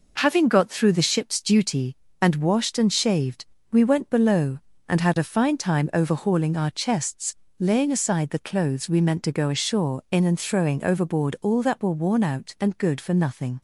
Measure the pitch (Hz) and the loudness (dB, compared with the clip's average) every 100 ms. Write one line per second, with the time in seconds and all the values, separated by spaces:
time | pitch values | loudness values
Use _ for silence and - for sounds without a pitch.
0 | _ - 285 349 294 196 - - - 175 | _ -2 0 2 4 4 2 2 2 2
1 | 160 - - - - 214 190 139 127 - | 0 -2 -4 -8 2 2 2 -4 -6 -8
2 | - _ 180 151 156 214 - - 220 - | -20 _ 2 2 0 0 -2 0 0 0
3 | 233 180 131 - - - _ 226 233 285 | 0 0 -2 -6 -20 -20 _ 2 4 2
4 | - 233 220 196 139 135 - - - 175 | 2 2 4 2 0 -4 -14 -20 -4 0
5 | 175 170 151 220 262 302 190 151 147 170 | 2 0 0 0 0 0 0 0 0 0
6 | 160 156 202 175 156 165 151 - - 208 | 0 -2 0 0 0 -2 -4 -4 -4 -2
7 | - - - - - _ 185 226 285 262 | -4 -8 -10 -10 -20 _ 0 0 0 -2
8 | - 170 151 160 - 196 156 135 - 170 | -2 -2 -2 -6 -4 -2 -2 -2 -2 2
9 | 165 160 - 147 147 143 - 220 147 131 | 2 0 -4 -2 -2 -2 -2 -2 -2 -4
10 | _ 180 180 170 - 202 160 139 - 180 | _ 0 2 0 -2 0 0 0 -2 -2
11 | 170 160 143 - 208 226 262 240 196 156 | -2 -2 -2 -2 -2 0 -2 -2 -4 -2
12 | 170 226 185 135 - - 202 - 180 139 | 0 0 0 -2 -8 -4 -4 0 -2 -2
13 | - 180 156 - 131 127 | 0 0 0 -2 -8 -6